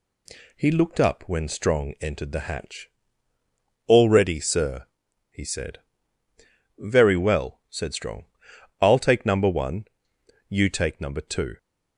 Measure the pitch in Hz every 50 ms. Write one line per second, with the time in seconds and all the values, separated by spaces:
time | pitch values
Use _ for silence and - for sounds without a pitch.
0 | _ _ _ _ _ - - - - _ _ _ - - 160 160 165 - - -
1 | 139 87 - _ - - 90 80 80 76 - - - 90 80 73 69 71 - _
2 | - 78 71 - 73 71 71 78 76 - 78 65 - _ - - - _ _ _
3 | _ _ _ _ _ _ _ _ _ _ _ _ _ _ _ _ _ - 113 117
4 | 120 110 110 104 98 90 85 76 - - - 85 78 69 65 62 - _ _ _
5 | _ _ _ _ _ _ _ - 73 - - - - - - - _ _ _ _
6 | _ _ _ _ _ _ _ _ _ _ _ _ _ _ _ _ - 104 120 127
7 | 117 104 95 87 87 104 101 78 65 65 _ _ _ _ - - 85 76 - -
8 | - 62 53 53 - _ _ _ _ - - - - _ _ _ 95 98 117 131
9 | - 135 127 113 - 110 98 98 98 98 87 78 67 65 78 104 107 _ _ _
10 | _ _ _ _ _ _ _ _ _ _ 98 98 101 95 - - 90 80 - _
11 | 80 69 69 - - _ - - 76 62 55 _ _ _ _ _ _ _ _